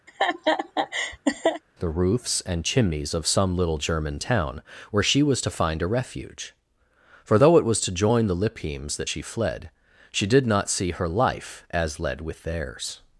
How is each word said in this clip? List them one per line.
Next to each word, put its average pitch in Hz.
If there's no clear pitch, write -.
the 87
roofs 90
and 85
chimneys 80
of 82
some 92
little 82
German 76
town 76
where 104
she -
was 139
to 104
find 82
a 85
refuge; -
for 107
though 151
it 107
was 113
to 98
join 107
the 90
Lippheims 76
that -
she -
fled, 87
she -
did 127
not 101
see 90
her 82
life 92
as 82
led 69
with 80
theirs. 80